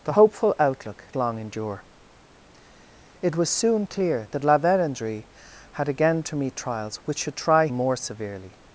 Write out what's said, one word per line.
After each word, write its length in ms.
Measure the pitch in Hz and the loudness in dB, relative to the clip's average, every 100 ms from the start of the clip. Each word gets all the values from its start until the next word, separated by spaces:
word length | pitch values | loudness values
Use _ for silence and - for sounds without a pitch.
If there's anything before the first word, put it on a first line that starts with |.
The 100 | - | 2
hopeful 440 | 175 220 - 214 - | 6 6 6 0 2
outlook 460 | 143 131 110 101 - | 2 0 -10 -14 -10
long 240 | 131 120 113 | -2 -2 -4
endure. 460 | 110 110 110 98 - - - - - - - - - - - - - - | -8 -6 -6 -8 -14 -20 -20 -20 -20 -20 -20 -20 -20 -20 -20 -20 -20 -4
It 160 | 180 160 | -2 0
was 120 | 170 | -2
soon 380 | - 226 220 202 | 2 2 2 -2
clear 400 | - 180 127 107 | -2 0 0 -4
that 120 | 143 | -2
La 160 | 143 147 | 4 4
Vérendrye 680 | 165 190 160 127 113 107 - - - - - | 4 2 0 -2 -6 -6 -12 -20 -20 -20 -14
had 160 | - 143 | -4 -4
again 340 | 135 156 165 | 2 2 2
to 120 | 156 | -2
meet 220 | 147 135 - | -4 -4 -4
trials 400 | - 117 107 - | -6 -6 -6 -8
which 140 | - 147 | -6 -6
should 180 | - - | -6 -4
try 300 | - 160 160 | 4 4 4
more 260 | 123 127 | 0 -2
severely. 640 | 127 - 110 104 98 92 - - | -2 -6 -8 -8 -10 -16 -20 -20